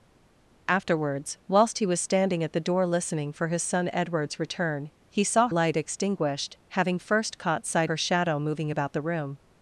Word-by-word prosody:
Afterwards, 155 -6 0
whilst 210 +4 +5
he 215 - +1
was 175 -1 +1
standing 190 -3 +2
at 155 - -4
the 170 - 0
door 180 +3 +1
listening 170 -4 -1
for 165 +2 -2
his 170 0 0
son 180 -1 0
Edward's 170 -4 -2
return, 155 -2 -3 0.2
he 205 - +1
saw 230 +4 +5
light 165 -1 +2
extinguished, 155 -3 -2
having 180 -2 +1
first 215 +4 0
caught 165 +3 -1
sight 165 -2 +2
her 160 0 -1
shadow 175 -2 +2
moving 155 +1 -3
about 145 -2 -2
the 155 - -3
room. 150 -4 -4
170 Hz, 175 wpm, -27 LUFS, 155-180 Hz, 0.2 s, whilst